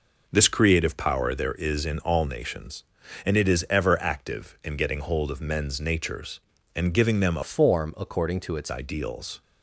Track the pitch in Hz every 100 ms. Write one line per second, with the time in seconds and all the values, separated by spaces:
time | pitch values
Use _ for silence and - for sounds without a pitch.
0 | _ _ _ 101 - - 107 90 80 -
1 | 76 67 62 67 67 - 78 76 76 76
2 | - 85 76 60 60 - 50 - _ _
3 | - - - 104 95 90 - 98 92 85
4 | 87 71 - 57 - - - 71 73 71
5 | 73 80 73 69 78 76 71 69 78 82
6 | - - - - _ _ _ - 87 90
7 | 113 107 92 80 - - 143 85 78 -
8 | 95 - 82 92 - 78 - 62 69 76
9 | 60 58 - - _ _